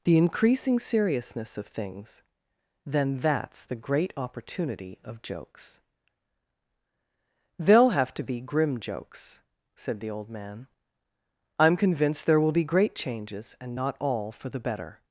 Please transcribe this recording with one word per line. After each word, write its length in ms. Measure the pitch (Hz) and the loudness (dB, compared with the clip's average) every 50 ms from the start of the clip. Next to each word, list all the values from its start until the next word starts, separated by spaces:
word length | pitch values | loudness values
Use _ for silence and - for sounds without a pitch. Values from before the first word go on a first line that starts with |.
| _ | _
"The 140 | 180 165 | 6 6
increasing 600 | 160 170 170 - - 226 226 254 262 - 262 247 240 | 6 6 4 4 4 4 4 4 4 2 0 0 0
seriousness 760 | - - - 214 208 190 147 123 117 - - 117 110 - - | 0 0 0 0 2 2 0 -2 -4 -6 -8 -8 -8 -6 -8
of 100 | 107 104 | -10 -10
things, 560 | - _ 117 107 98 87 98 107 - - - _ _ _ _ _ _ _ _ _ _ _ _ _ | -8 _ -6 -6 -6 -8 -12 -14 -16 -18 -20 _ _ _ _ _ _ _ _ _ _ _ _ _
then 340 | 143 135 151 139 135 135 127 | -2 0 0 0 0 -2 0
that's 440 | 123 156 147 113 110 - - - - | 0 0 0 0 -4 -8 -12 -18 -10
the 120 | _ 127 | _ -10
great 380 | 113 - - 139 147 175 - - | -8 -4 -2 0 0 0 -2 -4
opportunity 840 | 147 127 123 - 120 - - - - 175 143 107 - 95 92 95 _ - | -8 -8 -6 -8 -12 -12 -8 -6 -4 -4 -4 -4 -6 -8 -12 -14 _ -14
of 180 | 120 117 110 | -14 -14 -12
jokes." 600 | - - 92 82 65 _ _ - - - - - _ _ _ _ _ _ _ _ _ _ _ _ _ _ _ _ _ _ _ _ _ _ _ _ _ _ _ _ _ _ _ _ _ _ _ - | -8 -8 -8 -8 -8 _ _ -16 -16 -16 -16 -20 _ _ _ _ _ _ _ _ _ _ _ _ _ _ _ _ _ _ _ _ _ _ _ _ _ _ _ _ _ _ _ _ _ _ _ -2
"They'll 300 | 160 170 208 233 254 254 | 4 8 8 8 8 6
have 240 | 196 151 127 - - | 6 2 0 0 -2
to 80 | - 127 | -6 -4
be 180 | 110 123 120 | -4 -4 -6
grim 380 | 127 120 139 151 160 151 135 117 | -6 -2 0 2 2 2 0 -2
jokes," 640 | - - 95 65 - _ - - - - - - _ _ _ _ _ _ _ | -4 -6 -8 -8 -10 _ -14 -14 -12 -12 -14 -16 _ _ _ _ _ _ _
said 240 | - - - 117 104 | -10 -6 -6 -6 -4
the 100 | 113 110 | -6 -8
old 200 | 104 107 107 110 | -8 -8 -10 -10
man. 380 | 117 107 101 101 101 110 127 _ _ _ _ _ _ _ _ _ _ _ _ _ _ _ _ _ _ - | -10 -10 -10 -10 -12 -14 -16 _ _ _ _ _ _ _ _ _ _ _ _ _ _ _ _ _ _ 4
"I'm 180 | 156 160 175 | 6 6 6
convinced 500 | 170 208 190 175 143 151 147 151 - - | 4 2 2 4 2 2 0 0 0 2
there 140 | - 156 156 | 4 4 6
will 140 | 156 156 | 4 4
be 100 | 151 170 | 2 2
great 320 | 160 147 165 180 202 208 _ | 0 2 2 2 2 2 _
changes, 600 | - - 139 117 113 104 104 104 101 113 - - _ | -6 -6 -6 -6 -6 -8 -8 -10 -10 -10 -12 -16 _
and 160 | 127 123 120 | -10 -8 -6
not 220 | 127 131 139 - - | -4 -4 -4 -4 -4
all 320 | - 143 127 110 104 107 | -2 -2 -2 -2 -4 -8
for 180 | 110 - - 131 | -10 -10 -12 -8
the 100 | 113 123 | -8 -6
better." 400 | 117 127 110 95 87 78 - _ _ _ | -4 -4 -6 -6 -8 -12 -14 _ _ _